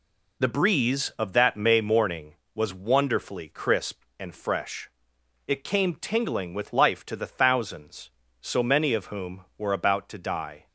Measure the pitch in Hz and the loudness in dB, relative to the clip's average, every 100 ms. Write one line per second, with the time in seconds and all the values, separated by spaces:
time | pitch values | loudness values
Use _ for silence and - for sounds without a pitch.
0 | _ _ _ _ 127 135 196 170 117 135 | _ _ _ _ 0 2 2 2 0 -2
1 | - - 104 120 123 110 110 113 107 113 | -6 -4 0 4 4 2 4 4 4 2
2 | 104 85 76 _ _ 110 110 92 101 131 | 2 -2 -10 _ _ -4 -4 -4 0 2
3 | 139 110 - 95 80 - - 101 - - | 2 -2 -4 -10 -10 -6 0 0 0 -12
4 | _ - 92 - - 90 - - - _ | _ -12 -12 -8 -2 -2 -4 -12 -14 _
5 | _ _ _ _ - 139 - 202 190 165 | _ _ _ _ -6 -6 -2 0 0 -4
6 | - 226 208 110 90 95 104 123 143 92 | -4 -2 -2 -4 -4 -6 -2 4 4 2
7 | - 107 104 - 131 127 107 82 73 - | -8 -8 -8 2 2 2 -2 -10 -16 -20
8 | - _ _ _ - 127 120 143 156 113 | -20 _ _ _ -4 0 2 2 2 -2
9 | - 101 92 92 - _ 104 95 101 98 | -4 -8 -8 -10 -16 _ -4 0 2 0
10 | - 98 90 85 76 76 _ | -4 -10 -6 -6 -6 -14 _